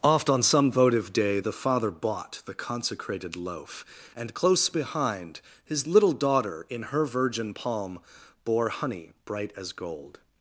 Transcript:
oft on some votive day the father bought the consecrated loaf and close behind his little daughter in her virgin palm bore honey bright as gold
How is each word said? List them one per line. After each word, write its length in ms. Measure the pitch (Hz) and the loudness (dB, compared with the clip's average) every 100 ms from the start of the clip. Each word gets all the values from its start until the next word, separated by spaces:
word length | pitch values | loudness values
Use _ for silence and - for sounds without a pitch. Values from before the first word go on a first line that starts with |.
oft 280 | 143 156 - | 6 4 4
on 100 | 135 | 4
some 300 | - 151 139 | 6 6 4
votive 420 | 127 127 117 101 | 6 6 4 0
day 260 | 104 101 101 | 0 2 0
the 140 | 101 | -2
father 400 | - 135 127 110 | -2 0 0 0
bought 500 | 82 110 98 - - | -2 -4 -4 -8 -14
the 80 | - | -12
consecrated 840 | 92 - 120 - 101 - 95 87 | -10 -6 -6 -6 -6 -8 -8 -8
loaf 500 | 87 90 82 - - - - - | -8 -8 -8 -12 -14 -16 -20 -20
and 200 | - 117 | -12 -10
close 340 | - 180 185 - | 0 4 4 2
behind 720 | 165 127 156 131 98 85 - - - | -2 -4 -2 -2 -2 -10 -16 -20 -20
his 220 | _ 151 135 | _ -4 6
little 260 | 190 202 | 6 6
daughter 540 | 147 139 135 110 80 - | 2 2 2 0 -8 -10
in 140 | 120 | -10
her 220 | 104 147 | -4 -2
virgin 500 | 147 123 127 113 110 | -2 0 0 -2 -6
palm 440 | 101 123 110 95 90 _ - - _ | -6 -4 -4 -6 -10 _ -20 -20 _
bore 240 | - 113 113 | 0 2 0
honey 440 | - 143 92 80 _ | -2 -4 -4 -10 _
bright 260 | - 104 104 - | -8 -6 -6 -8
as 160 | 92 | -12
gold 460 | - 90 78 69 - _ _ | -8 -8 -8 -12 -20 _ _